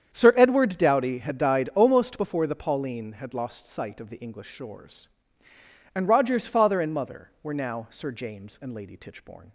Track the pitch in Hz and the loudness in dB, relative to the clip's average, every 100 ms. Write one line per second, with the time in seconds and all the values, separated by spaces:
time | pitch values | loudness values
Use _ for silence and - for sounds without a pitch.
0 | _ - 233 240 254 262 247 180 165 139 | _ 6 6 8 6 6 2 2 4 4
1 | 127 123 107 131 143 135 127 196 247 254 | 0 -4 -8 -2 2 2 0 4 6 6
2 | - - 202 170 156 147 - 139 135 120 | 2 -6 -4 -2 -2 -4 -4 -2 -4 -8
3 | 107 107 131 127 120 - - - 113 98 | -10 -12 -10 -8 -8 -10 -14 -8 -8 -10
4 | 110 113 117 107 - - 123 - - - | -16 -12 -12 -12 -16 -14 -14 -14 -18 -20
5 | - _ _ _ _ - - _ _ 190 | -20 _ _ _ _ -20 -20 _ _ -4
6 | 185 233 247 247 - 233 214 190 156 156 | 2 4 4 -2 0 2 4 2 -2 -4
7 | 127 - - _ 151 147 127 117 113 - | -6 -12 -20 _ -8 -6 -6 -8 -12 -10
8 | 151 117 120 104 101 - 135 110 98 95 | -10 -8 -10 -12 -18 -14 -12 -12 -14 -16
9 | - - - 87 - | -18 -20 -20 -20 -20